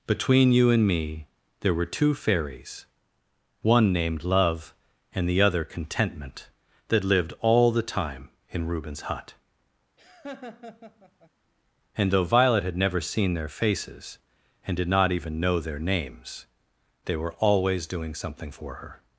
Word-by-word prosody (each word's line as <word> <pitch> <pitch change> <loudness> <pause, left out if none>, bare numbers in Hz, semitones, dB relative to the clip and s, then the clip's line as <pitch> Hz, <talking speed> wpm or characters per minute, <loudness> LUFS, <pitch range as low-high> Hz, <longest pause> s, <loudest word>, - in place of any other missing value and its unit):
Between 130 -1 +4
you 125 0 +6
and 115 -3 +4
me, 80 -4 -3 0.3
there 90 -3 +1
were 85 +1 -1
two 150 +7 +1
fairies 80 - -3 0.7
one 110 -3 +5
named 85 -2 -2
Love 85 -3 +1 0.4
and 90 -2 -2
the 90 +3 +4
other 90 -5 +3
Contentment 75 -4 -5 0.4
that 110 -3 +2
lived 95 -4 +1
all 120 +1 +5
the 115 0 0
time 75 - -6 0.2
in 85 -2 -5
Reuben's 80 -3 -6
hut; - - -8 2.6
and 95 -2 +1
though 95 -2 +3
Violet 120 -1 +5
had 90 -1 -5
never 95 -2 +1
seen 90 +1 -1
their 80 -2 -5
faces, 105 +3 -4 0.5
and 90 -2 -3
did 90 -1 -2
not 95 0 +3
even 80 -2 -4
know 90 0 +1
their 75 -2 -7
names, 80 -9 -5 0.6
they - - -2
were 80 +1 -5
always 95 -5 +2
doing 80 -2 -6
something - - -9
for - - -12
her. - - -15
90 Hz, 140 wpm, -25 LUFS, 80-100 Hz, 2.6 s, you